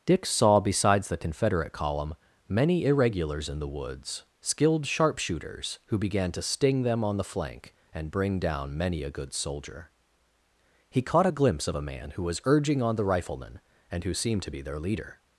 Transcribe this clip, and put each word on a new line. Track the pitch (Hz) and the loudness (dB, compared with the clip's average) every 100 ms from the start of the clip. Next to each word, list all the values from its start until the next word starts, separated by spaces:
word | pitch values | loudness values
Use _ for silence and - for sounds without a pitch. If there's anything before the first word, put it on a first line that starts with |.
Dick | - 185 | 4 2
saw | - - 110 104 | 2 4 6 6
besides | 101 95 104 101 - | 4 2 4 4 2
the | - | -4
Confederate | 87 - 110 90 76 | -4 0 0 0 -2
column | - 76 73 76 80 _ _ - | -4 -2 -2 -4 -8 _ _ -4
many | 98 156 170 | 0 2 2
irregulars | 127 139 120 98 76 73 73 | 2 4 4 2 -2 -2 -4
in | 73 | -4
the | 71 | -4
woods, | 71 64 69 - - _ _ | -6 -8 -10 -10 -12 _ _
skilled | - - 151 160 143 | -6 2 4 2 0
sharpshooters, | - 156 - - 80 - - - - _ | 2 2 2 -4 -4 -6 -10 -10 -10 _
who | 107 | -2
began | 101 101 92 | 0 0 -2
to | 87 | -2
sting | - - 135 135 | -6 2 2 4
them | 123 117 | 2 2
on | 104 101 | 0 0
the | |
flank | 95 98 73 62 - _ _ | -2 -4 -6 -8 -20 _ _
and | 80 80 | -8 -4
bring | 98 98 95 | 0 0 0
down | 85 73 69 73 | 0 -2 -4 -2
many | 90 82 | -2 -2
a | 69 | -6
good | 71 69 | -8 -8
soldier. | - 71 71 - 76 85 _ _ _ _ _ _ _ _ _ _ | -6 -6 -6 -10 -16 -18 _ _ _ _ _ _ _ _ _ _
He | 131 | -2
caught | - 160 | 2 4
a | 185 | 4
glimpse | 143 135 76 - | 4 2 4 -2
of | |
a | 73 | -4
man | 73 65 - | -6 -8 -10
who | - | -4
was | 85 85 | -4 -2
urging | 131 151 143 139 | 4 4 4 0
on | 117 110 | 0 0
the | |
riflemen | 98 90 - 65 57 60 _ _ _ | 2 0 -2 -10 -10 -16 _ _ _
and | 87 | -6
who | 101 | -4
seemed | - 117 107 | -2 -2 -2
to | - | -4
be | 69 | -10
their | 69 78 | -8 -6
leader. | 85 107 - - _ | -4 -4 -6 -16 _